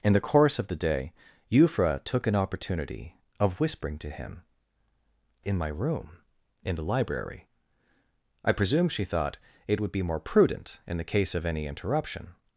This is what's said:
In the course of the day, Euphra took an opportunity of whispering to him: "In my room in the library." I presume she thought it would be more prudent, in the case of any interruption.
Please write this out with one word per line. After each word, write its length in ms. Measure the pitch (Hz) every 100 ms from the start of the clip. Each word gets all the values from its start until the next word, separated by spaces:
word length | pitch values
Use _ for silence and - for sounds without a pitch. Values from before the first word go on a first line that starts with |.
In 100 | 104
the 80 | 101
course 360 | - 147 147 -
of 100 | 101
the 80 |
day, 380 | 82 82 71 67 _ - _ _
Euphra 520 | 120 160 - 87 71
took 220 | - 123
an 100 | 113
opportunity 800 | 101 113 - - 85 71 57 62 _ _ _
of 200 | 101 87
whispering 400 | 156 - 73 76
to 100 | 76
him: 340 | - 55 87 _ _ _ _ _ _ _ _ _ _
"In 160 | - 95
my 120 | 78
room 500 | 76 135 143 71 85 _ _ _ _
in 120 | - 82
the 80 |
library." 640 | 80 123 117 65 50 - _ _ _ _ _ _ _ _ _ _
I 80 | -
presume 380 | 107 98 147 175
she 160 | - 95
thought 320 | 85 73 - _ _ -
it 160 | 104
would 140 | 104
be 100 | 98
more 160 | 87 80
prudent, 600 | - 214 180 - - -
in 120 | - 87
the 140 | 82
case 220 | 104 92
of 120 | 87
any 200 | 82 78
interruption. 720 | 76 71 90 147 151 - 87 - _